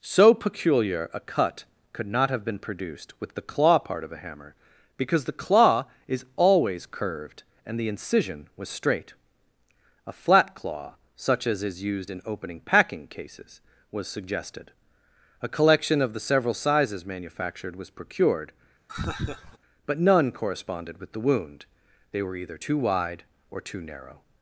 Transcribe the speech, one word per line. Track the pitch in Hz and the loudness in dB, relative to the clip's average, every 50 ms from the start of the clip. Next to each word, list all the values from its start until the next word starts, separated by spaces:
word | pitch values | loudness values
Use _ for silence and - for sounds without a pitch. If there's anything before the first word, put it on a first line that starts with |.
| - | -12
So | - - - 202 220 233 | 2 6 10 10 10 10
peculiar | 226 - 208 - - - 170 147 123 110 98 90 82 82 - - | 8 0 -6 -6 0 2 4 4 4 4 2 0 -4 -4 -6 -8
a | 101 | -12
cut | _ - - - 123 87 - - - _ _ _ _ _ - | _ -4 0 0 0 0 0 -8 -20 _ _ _ _ _ -10
could | - 110 | -8 -8
not | 101 104 123 135 135 | -4 0 0 0 0
have | 135 117 98 | 0 -4 -4
been | 113 104 | -6 -8
produced | 95 - - 101 87 95 85 76 - - - - _ | -6 -8 -10 -8 -6 -8 -8 -8 -12 -16 -20 -12 _
with | - - _ | -12 -8 _
the | - | -10
claw | - - - - 147 165 170 | -10 -6 -2 2 4 4 4
part | 151 - - 90 82 78 | 4 2 -4 -8 -8 -8
of | 78 | -10
a | 82 | -12
hammer, | 76 82 85 76 73 73 73 - _ _ _ _ _ _ _ _ | -12 -12 -14 -14 -14 -18 -20 -20 _ _ _ _ _ _ _ _
because | - 139 - 170 156 131 | -6 -2 0 0 0 0
the | - - - | -4 -8 -8
claw | - - 190 220 240 175 117 120 127 - _ _ _ | 0 4 6 8 8 8 6 2 -2 -6 _ _ _
is | - 135 123 - _ _ | -6 -6 -6 -6 _ _
always | - 175 190 196 175 131 104 92 87 - | 2 4 6 6 6 4 0 -4 -6 -10
curved, | _ - - 110 95 82 76 76 76 - - _ _ _ _ _ | _ -8 -4 -4 -4 -4 -6 -10 -12 -16 -20 _ _ _ _ _
and | - 113 117 | -8 -6 -4
the | 113 | -4
incision | 110 104 104 - - 233 226 147 98 82 73 73 - _ | -4 -4 -6 -4 2 2 2 2 0 -8 -12 -14 -18 _
was | - 95 | -12 -12
straight. | - - - - 147 120 82 - - - _ _ _ _ _ _ _ _ _ _ _ _ _ _ _ _ _ _ | -10 -10 -4 -2 0 0 -2 -4 -14 -20 _ _ _ _ _ _ _ _ _ _ _ _ _ _ _ _ _ _
A | - - | -16 -16
flat | - - - 185 190 - - - | -6 2 6 6 6 6 2 -6
claw, | - - 90 78 73 71 - - _ _ _ _ | -10 -8 -8 -8 -8 -10 -14 -16 _ _ _ _
such | - - - 127 - - | -4 0 0 0 2 0
as | 120 107 92 | -2 -2 -2
is | 101 101 87 90 98 | -4 -6 -6 -4 -4
used | 104 101 98 92 - | -4 -4 -4 -6 -8
in | 95 90 - | -12 -10 -8
opening | 117 107 101 - 90 85 80 | -8 -8 -8 -8 -12 -12 -12
packing | _ - - 208 - - - 80 73 | _ 2 4 4 4 2 -4 -14 -14
cases, | - - - 78 - - - - _ - - _ _ _ _ _ _ | -14 -12 -14 -12 -14 -16 -20 -20 _ -20 -20 _ _ _ _ _ _
was | - 104 92 | -8 -8 -8
suggested. | - - 107 95 92 101 87 80 - - - - - _ _ _ _ _ _ _ _ _ _ _ _ _ _ | -6 -10 -12 -6 -6 -6 -6 -6 -10 -16 -16 -18 -18 _ _ _ _ _ _ _ _ _ _ _ _ _ _
A | - 120 | -10 -6
collection | - - 151 156 156 151 - - 160 147 | 0 4 6 6 6 6 4 0 2 2
of | 139 117 107 | 2 0 -2
the | 110 | -8
several | - - 139 135 117 120 113 | -2 0 0 2 2 0 -4
sizes | - - 147 147 151 143 107 104 90 85 | 0 0 2 2 2 2 0 -2 -8 -8
manufactured | 98 95 90 90 82 - - 92 87 - - - 92 85 | -10 -10 -10 -10 -12 -8 -6 -8 -6 -6 -8 -12 -10 -10
was | 92 92 - | -10 -14 -14
procured, | _ - - _ - - 185 151 98 78 78 - _ _ _ _ _ _ _ _ - - - 185 - - - 147 139 - - - - _ _ _ _ _ _ | _ -16 -16 _ 0 2 2 2 2 0 -6 -12 _ _ _ _ _ _ _ _ -10 -8 -6 -6 -4 -6 -6 -6 -8 -12 -14 -20 -20 _ _ _ _ _ _
but | - 147 151 | -6 -2 2
none | 175 196 196 175 143 123 | 4 6 6 6 4 2
corresponded | - - - 101 90 - - - 92 85 85 82 80 87 | -2 -4 -6 -6 -6 -6 -8 -8 -8 -8 -8 -12 -12 -12
with | 98 - - | -14 -10 -8
the | 110 110 | -2 2
wound; | 139 139 110 85 73 73 - - _ _ _ _ _ _ _ _ _ | 2 2 2 0 -6 -14 -20 -20 _ _ _ _ _ _ _ _ _
they | - 101 | -6 -4
were | 101 92 92 | -4 -4 -6
either | 90 90 80 82 | -8 -8 -10 -12
too | - - - 147 | -12 -4 -4 -2
wide | 147 127 104 95 92 87 85 87 85 - _ _ _ _ _ | 0 0 0 0 0 -2 -4 -6 -12 -16 _ _ _ _ _
or | - 92 | -12 -10
too | - - - 95 | -10 -8 -10 -10
narrow. | 85 78 76 67 65 65 67 - _ _ _ _ | -10 -10 -12 -14 -16 -18 -20 -20 _ _ _ _